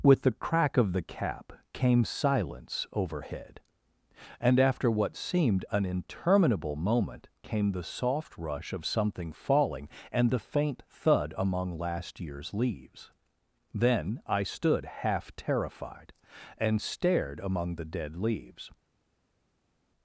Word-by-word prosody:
"With 135 -1 +9
the 130 - +5
crack 165 -2 +1
of 105 -7 +5
the 95 -2 0
cap - - -6 0.2
came 120 -2 +4
silence 135 - -1
overhead, 80 -7 -5 0.8
and 125 +1 +5
after 130 -1 +4
what 105 -2 +1
seemed 130 - +1
an 100 -1 +1
interminable 95 - +2
moment 105 +7 -1 0.2
came 100 -2 0
the 90 -1 -5
soft 130 - -2
rush 75 -3 -6
of - - -5
something 100 -6 -1
falling 70 -1 +1 0.2
and 120 -1 +3
the 125 - +2
faint 145 +5 -1
thud 75 +1 +2
among 90 -2 -1
last 85 +1 -5
year's 70 -4 -8
leaves. 115 0 -4 0.6
Then 120 - +2
I 100 - +1
stood 100 - +1
half - - -3
terrified, - - -4 0.4
and 110 -1 +1
stared 170 - 0
among 90 -3 -2
the 80 -1 -7
dead 80 -2 -6
leaves. 95 - -4
100 Hz, 125 wpm, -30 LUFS, 85-125 Hz, 0.8 s, With